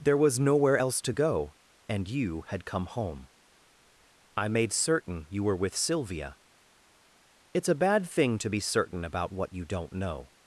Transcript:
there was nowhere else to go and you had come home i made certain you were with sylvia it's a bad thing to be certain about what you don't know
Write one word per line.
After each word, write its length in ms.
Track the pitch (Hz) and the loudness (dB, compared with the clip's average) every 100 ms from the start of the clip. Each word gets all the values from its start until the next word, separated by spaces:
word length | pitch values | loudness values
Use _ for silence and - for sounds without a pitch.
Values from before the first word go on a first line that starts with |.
there 140 | 143 143 | 4 6
was 220 | 151 123 | 4 4
nowhere 400 | 139 147 143 135 | 4 6 6 4
else 240 | 131 - | 2 0
to 100 | - | -4
go 460 | 117 156 95 73 - _ _ - | 0 0 0 -4 -10 _ _ -6
and 180 | 104 95 | -4 -2
you 340 | 139 104 80 - | -2 -2 -4 -6
had 160 | 98 - | -10 -6
come 200 | 95 87 | -6 -4
home 440 | - 98 71 65 _ _ _ _ _ _ _ _ _ _ - | -6 -6 -8 -14 _ _ _ _ _ _ _ _ _ _ -4
i 100 | 107 | 0
made 240 | 113 113 | 0 0
certain 540 | - - 160 - 85 78 | 0 0 0 -2 -8 -6
you 140 | 101 | -2
were 140 | 101 92 | 0 2
with 200 | 95 - | 0 -2
sylvia 640 | - 165 110 85 71 - _ _ _ _ _ _ _ _ _ _ _ | -2 -2 -4 -8 -10 -14 _ _ _ _ _ _ _ _ _ _ _
it's 160 | 175 180 | -2 0
a 60 | |
bad 320 | 151 180 214 175 | 2 4 2 2
thing 320 | - 135 110 | 2 2 2
to 120 | 110 | 0
be 100 | 104 | -2
certain 440 | - 117 - 90 | 0 0 0 -4
about 280 | 85 90 85 | -4 -4 -4
what 200 | 95 92 | -4 -6
you 140 | 92 85 | -6 -6
don't 260 | 95 80 | -6 -4
know 380 | 92 95 73 64 _ | -6 -4 -6 -12 _